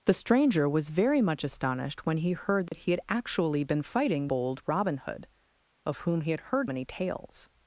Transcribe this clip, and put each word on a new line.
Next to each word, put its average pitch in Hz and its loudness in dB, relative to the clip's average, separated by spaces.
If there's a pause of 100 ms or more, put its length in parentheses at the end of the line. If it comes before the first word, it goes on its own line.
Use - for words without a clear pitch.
The 185 6
stranger 233 4
was 147 0
very 233 4
much 165 0
astonished 135 -4
when 160 2
he 170 0
heard 196 0
that - -10
he 180 0
had 175 0
actually 160 0
been 147 0
fighting 185 0
bold 131 0
Robin 165 0
Hood, - -10 (580)
of 147 -2
whom 170 0
he 156 -2
had 156 -4
heard 254 0
many 131 -4
tales. - -8 (160)